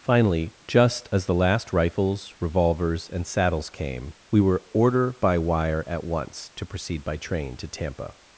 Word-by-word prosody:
Finally, 100 -10 +3
just 120 0 +4
as 95 -2 0
the 90 - +2
last 90 +6 +2
rifles, 95 +3 0
revolvers, 85 -1 0
and 90 -2 -6
saddles 80 -4 0
came, 65 +4 -8 0.2
we 105 - +6
were 95 -2 +2
order 125 +3 +3
by 90 -4 +4
wire 80 -1 0
at 85 -2 -5
once 85 -4 -6
to - - -8
proceed 80 -5 -7
by 75 - -5
train 75 -5 -6
to - - -10
Tampa. - - -8
90 Hz, 165 wpm, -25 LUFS, 80-100 Hz, 0.2 s, we